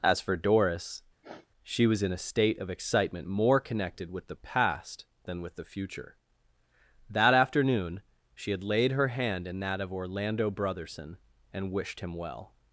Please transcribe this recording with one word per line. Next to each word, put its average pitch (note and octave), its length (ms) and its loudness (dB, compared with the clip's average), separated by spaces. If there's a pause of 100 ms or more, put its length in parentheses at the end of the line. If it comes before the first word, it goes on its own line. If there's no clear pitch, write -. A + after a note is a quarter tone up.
As F#2 160 4
for F#2+ 160 -2
Doris, F#2 680 2 (600)
she - 220 2
was A2 160 4
in F#2+ 100 0
a F2+ 60 -4
state - 420 0
of F#2+ 120 -6
excitement F2+ 560 -2
more A2 340 4
connected F#2 500 -6
with F2+ 160 -8
the E2 80 -10
past - 720 -2 (200)
than F2 160 -6
with E2+ 160 -10
the E2 80 -10
future. - 520 -10 (920)
That A2 240 6
afternoon B2 680 2 (320)
she - 180 -4
had F#2 100 -2
laid A2+ 300 2
her C3+ 160 2
hand A2+ 380 -2
in F2+ 140 -6
that F#2+ 200 -2
of F#2+ 120 -6
Orlando G2+ 580 -2
Brotherson, F2 680 -6 (360)
and F#2+ 200 -4
wished - 280 -4
him F2 140 -6
well. E2+ 400 -10 (180)